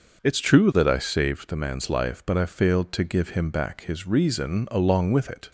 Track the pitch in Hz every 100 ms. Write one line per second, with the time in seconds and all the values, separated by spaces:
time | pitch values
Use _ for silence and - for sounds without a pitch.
0 | _ _ 147 - - 147 208 92 73 65
1 | - 80 69 71 - 80 71 65 - 67
2 | 64 64 - 90 87 - 92 90 87 -
3 | 87 92 85 95 82 78 58 - - 82
4 | 92 117 170 98 69 98 123 107 92 92
5 | 90 131 - - -